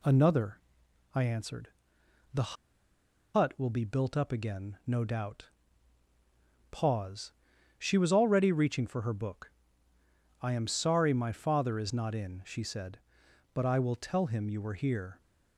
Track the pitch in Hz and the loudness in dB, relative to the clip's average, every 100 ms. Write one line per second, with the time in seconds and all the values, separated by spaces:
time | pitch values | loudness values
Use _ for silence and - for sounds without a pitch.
0 | 147 135 156 151 101 - _ _ _ _ | 6 8 6 4 -2 -8 _ _ _ _
1 | _ 135 123 113 - 117 113 _ _ _ | _ -2 -2 -2 -6 -12 -14 _ _ _
2 | _ _ _ 139 123 - _ _ _ _ | _ _ _ -4 -4 -8 _ _ _ _
3 | _ _ _ 220 147 - 127 117 113 135 | _ _ _ 2 2 0 -2 -2 -2 0
4 | 131 147 139 120 110 98 98 98 - 123 | 0 -2 -2 -4 -4 -6 -10 -8 -2 -2
5 | 113 113 104 - - _ _ _ _ _ | 0 -4 -6 -10 -20 _ _ _ _ _
6 | _ _ _ _ _ _ _ - 156 117 | _ _ _ _ _ _ _ -2 0 0
7 | 95 98 - _ _ _ _ _ - 196 | -4 -12 -16 _ _ _ _ _ 0 2
8 | 175 196 233 196 190 160 151 - 117 127 | 4 4 6 4 4 4 2 0 -4 -4
9 | 113 104 107 - - _ _ _ _ _ | -4 -4 -6 -8 -20 _ _ _ _ _
10 | _ _ _ _ 123 120 113 - 160 165 | _ _ _ _ -4 -2 -2 -2 2 4
11 | 156 127 117 110 156 151 127 110 104 120 | 4 2 0 -2 0 0 2 -2 -2 -2
12 | 110 110 95 92 - - 110 110 92 95 | -4 -4 -6 -10 -10 -8 -6 -8 -10 -14
13 | _ _ _ _ _ - 127 131 127 120 | _ _ _ _ _ -2 0 2 0 -4
14 | - 185 175 110 104 104 107 98 139 117 | -2 -2 0 -2 -2 -4 -6 -2 -2 -2
15 | 92 - _ _ _ | -6 -16 _ _ _